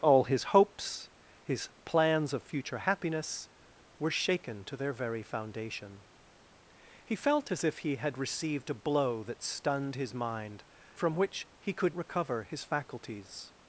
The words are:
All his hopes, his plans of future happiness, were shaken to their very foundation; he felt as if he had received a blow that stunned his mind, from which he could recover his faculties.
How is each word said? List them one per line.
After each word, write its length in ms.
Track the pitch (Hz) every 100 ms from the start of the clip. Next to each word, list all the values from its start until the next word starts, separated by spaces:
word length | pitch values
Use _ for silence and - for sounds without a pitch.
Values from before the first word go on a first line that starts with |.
All 220 | 160 135
his 200 | 123 131
hopes, 640 | - 196 - - - - - - - -
his 260 | - 131 - -
plans 480 | - 165 160 156 147
of 100 | 131
future 360 | - 147 - 117
happiness, 680 | 185 196 170 160 - - - - - - - -
were 120 | 160
shaken 520 | - - 180 - 104
to 100 | 95
their 180 | 127 139
very 300 | 120 120 113
foundation; 760 | 107 113 110 107 110 - 101 101 - - - - - - - - - -
he 100 | -
felt 360 | 220 285 294 -
as 120 | 185
if 160 | 160 -
he 180 | 156 131
had 200 | 143 127
received 520 | 131 - 160 143 -
a 40 |
blow 500 | 135 147 147 135 113
that 200 | 107 117
stunned 520 | - - 147 139 139
his 180 | 131 127
mind, 500 | 127 120 113 107 104 - - - -
from 200 | 170 160
which 320 | 196 - - -
he 120 | -
could 240 | - 180
recover 480 | 170 165 175 156 120
his 200 | 101 143
faculties. 880 | - 147 135 123 - 104 98 - - -